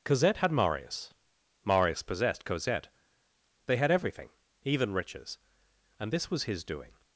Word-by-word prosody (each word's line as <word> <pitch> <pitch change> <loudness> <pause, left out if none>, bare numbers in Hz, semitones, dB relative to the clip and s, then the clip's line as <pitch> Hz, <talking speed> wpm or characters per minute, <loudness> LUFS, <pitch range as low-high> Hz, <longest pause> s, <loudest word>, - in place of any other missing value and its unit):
Cosette 160 +8 +5
had 185 -2 +3
Marius, 90 - 0 0.5
Marius 95 -4 +4
possessed - - -1
Cosette. - - -2 0.8
They 125 - +4
had 145 +5 +3
everything, 180 +1 +1 0.3
even 135 -6 +1
riches. 90 -5 -5 0.6
And 105 0 -6
this 165 0 -1
was 170 -7 0
his 100 -8 -4
doing. - - -10
130 Hz, 135 wpm, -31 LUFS, -, 0.8 s, Cosette